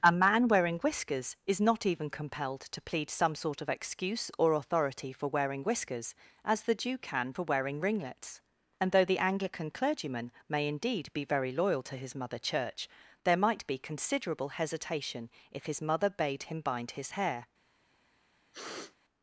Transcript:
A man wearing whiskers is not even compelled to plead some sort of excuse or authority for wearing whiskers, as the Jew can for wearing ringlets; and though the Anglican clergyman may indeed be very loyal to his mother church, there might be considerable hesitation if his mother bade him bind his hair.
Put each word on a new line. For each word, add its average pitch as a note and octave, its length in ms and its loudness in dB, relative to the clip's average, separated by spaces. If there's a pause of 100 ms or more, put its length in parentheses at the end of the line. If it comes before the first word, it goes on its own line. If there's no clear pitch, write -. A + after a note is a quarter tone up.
A E3+ 80 10
man G3 360 6
wearing F3 320 6
whiskers D3 560 -2 (100)
is F#3+ 160 2
not A3 240 4
even D#3+ 240 0
compelled C#3 520 -4
to - 200 -12
plead D3+ 300 -4
some D#3+ 240 2
sort D3+ 260 -4
of C#3+ 80 -2
excuse - 680 -4
or D#3+ 140 6
authority C#3+ 600 0
for C#3+ 160 -4
wearing C#3 320 0
whiskers, C#3 540 -4 (280)
as G#3+ 200 0
the A#3 100 2
Jew B3 240 -2
can C3 360 -2
for F3+ 120 -4
wearing C#3+ 380 0
ringlets; F#3 600 -2 (400)
and F#3+ 120 2
though F#3+ 120 8
the F#3 140 4
Anglican F#3 540 -2
clergyman C3+ 580 -2 (180)
may D3 200 0
indeed E3+ 440 -2
be C#3+ 120 -2
very C3+ 260 0
loyal D#3+ 320 2
to - 140 -8
his B2+ 180 -8
mother B2 240 -6
church, - 500 -4 (360)
there F3 120 6
might G#3 300 2
be C3+ 100 -2
considerable D#3 760 -4
hesitation D3+ 800 -4 (200)
if - 160 -8
his D3+ 140 -4
mother D#3+ 280 2
bade D3 360 -2
him D#3+ 160 -6
bind A#2+ 320 -4
his C#3 260 -8
hair. C3 300 -2 (1700)